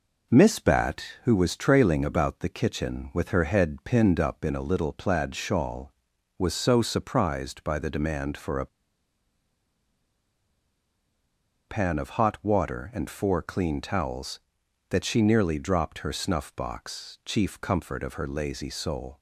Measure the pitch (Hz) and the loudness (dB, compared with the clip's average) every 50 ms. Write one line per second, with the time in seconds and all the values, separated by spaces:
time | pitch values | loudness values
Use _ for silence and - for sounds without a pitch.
0 | _ _ _ _ _ _ 117 131 190 226 - - _ 85 73 60 58 65 - - | _ _ _ _ _ _ 8 8 8 8 6 2 _ 4 4 4 2 0 -4 -8
1 | - - - - - 127 117 92 90 85 - _ - - 139 139 127 90 78 69 | -12 -16 -16 -4 0 2 4 4 4 2 0 _ 2 4 6 6 6 4 4 2
2 | 69 73 - 82 76 69 - _ - 87 _ - - 101 - - 76 64 62 64 | 0 0 0 0 0 0 -2 _ -8 -8 _ -2 -4 -2 -2 -2 -6 -4 -6 -8
3 | 67 71 - 87 80 - - 90 82 78 98 104 90 78 73 - _ - 123 120 | -10 -6 -4 -4 -2 0 2 0 2 2 2 2 2 2 0 -10 _ 0 4 4
4 | 110 98 85 85 80 67 - _ - 78 69 67 67 73 92 85 82 73 - - | 6 6 6 4 2 0 -2 _ -4 -2 -2 -2 -2 -2 0 0 0 -4 -4 -4
5 | - 104 90 80 71 69 64 - - - 107 85 69 62 60 62 67 - _ _ | -2 0 0 0 0 -4 -6 -10 -4 -2 -2 -2 -2 -2 -6 -10 -12 -14 _ _
6 | _ _ _ _ _ _ _ _ 92 82 - - - 127 123 120 110 - - 95 | _ _ _ _ _ _ _ _ -2 0 0 0 2 4 4 4 2 2 -2 -4
7 | - - - 131 101 82 69 67 67 71 - - _ 82 76 76 - 78 71 73 | -4 0 0 2 2 2 0 -4 -6 -8 -12 -8 _ -4 -2 -2 -2 -4 -2 -2
8 | 76 80 78 69 69 71 73 - - - 71 67 69 _ _ _ _ _ _ _ | -2 0 -2 -2 -4 -4 -6 -6 -6 -6 -4 -4 -6 _ _ _ _ _ _ _
9 | _ _ _ _ _ _ _ _ _ _ _ _ _ _ _ _ _ _ _ _ | _ _ _ _ _ _ _ _ _ _ _ _ _ _ _ _ _ _ _ _
10 | _ _ _ _ _ _ _ _ _ _ _ _ _ _ _ _ _ _ _ _ | _ _ _ _ _ _ _ _ _ _ _ _ _ _ _ _ _ _ _ _
11 | _ _ _ _ _ _ _ _ _ _ _ _ _ _ - - 98 90 82 73 | _ _ _ _ _ _ _ _ _ _ _ _ _ _ -4 -2 0 0 0 -2
12 | 69 - - - 113 104 - - - 101 107 98 78 - 64 60 65 95 - - | -4 -4 0 0 0 0 0 -2 0 2 2 2 2 0 -4 -8 -10 -10 -6 -6
13 | 76 - - - 104 98 92 82 - - - 104 92 82 73 69 - - 101 95 | -6 -6 -6 -4 -2 0 0 0 -2 -4 -4 -2 0 0 -2 -4 -4 -4 -4 -4
14 | 78 65 62 65 67 - - - _ _ _ _ _ _ _ _ _ _ - 92 | -2 -4 -6 -8 -10 -12 -12 -14 _ _ _ _ _ _ _ _ _ _ -4 -2
15 | - - - 120 107 104 113 113 101 82 78 73 67 87 95 85 78 - - - | -2 0 0 2 4 4 4 4 2 2 -2 -4 -2 0 0 0 0 -2 -6 -8
16 | - 78 67 - - - 90 76 - - _ - 64 60 58 58 _ - - - | -8 -6 -6 -4 -2 -2 -2 -2 -4 -6 _ -8 -6 -6 -8 -10 _ -14 -14 -12
17 | - - - _ _ - - 110 98 85 - - - - 101 85 - - 67 60 | -14 -16 -20 _ _ -4 -2 0 0 -2 -4 -10 -2 -2 -2 -2 -2 -6 -8 -6
18 | 67 67 - - 78 69 69 76 73 71 67 - 73 67 - - - 90 73 64 | -6 -8 -6 -8 -8 -6 -6 -6 -6 -6 -8 -8 -10 -10 -10 -8 -6 -6 -6 -6
19 | 64 64 65 _ | -8 -12 -16 _